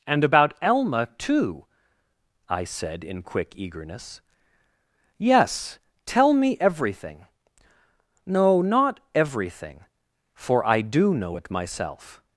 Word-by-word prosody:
"And 145 +1 +1
about 150 0 +6
Elma, 230 - +1
too?" 290 +1 -2 0.8
I 90 0 -3
said 80 -1 -9
in 90 +2 -11
quick - - -6
eagerness. 85 -4 -13 1.0
"Yes, 255 +4 +2 0.3
tell 270 +5 +4
me 270 -3 +2
everything." 120 - -2 1.0
"No, 190 -1 +4
not 250 +6 +2 0.2
everything, 95 - -3 0.5
for 125 -1 -1
I 110 -1 +3
do 160 - +2
know 90 - -5
it 85 - -12
myself. 90 -2 -8
145 Hz, 105 wpm, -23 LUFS, -, 1.0 s, about